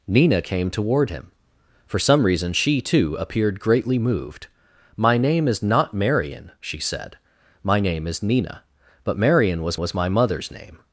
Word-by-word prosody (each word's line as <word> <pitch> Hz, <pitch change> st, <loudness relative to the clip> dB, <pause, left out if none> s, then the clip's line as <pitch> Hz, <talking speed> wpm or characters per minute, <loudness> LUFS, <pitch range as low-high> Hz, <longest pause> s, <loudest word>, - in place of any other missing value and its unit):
Nina 145 Hz, +4 st, +4 dB
came 90 Hz, -1 st, -3 dB
toward 115 Hz, +9 st, 0 dB
him. -, -, -12 dB, 0.5 s
For -, -, -4 dB
some 140 Hz, 0 st, +5 dB
reason 90 Hz, -1 st, 0 dB
she 145 Hz, +3 st, +2 dB
too 80 Hz, -8 st, +1 dB
appeared 105 Hz, -3 st, -2 dB
greatly 120 Hz, +3 st, +1 dB
moved. 115 Hz, -4 st, -4 dB, 0.5 s
"My 115 Hz, +2 st, +3 dB
name 150 Hz, +4 st, +1 dB
is 110 Hz, -3 st, -1 dB
not 110 Hz, +1 st, +2 dB
Marion," 100 Hz, -8 st, -2 dB
she -, -, -8 dB
said; -, -, -6 dB, 0.5 s
"my 100 Hz, +1 st, +2 dB
name 85 Hz, -5 st, -2 dB
is 85 Hz, 0 st, -5 dB
Nina, 120 Hz, +4 st, -1 dB, 0.4 s
but -, -, -3 dB
Marion 85 Hz, -2 st, +3 dB
was 85 Hz, 0 st, -4 dB
was 85 Hz, +4 st, -5 dB
my 90 Hz, -1 st, -1 dB
mother's 115 Hz, +6 st, 0 dB
name." -, -, -18 dB
105 Hz, 165 wpm, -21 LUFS, 90-125 Hz, 0.5 s, some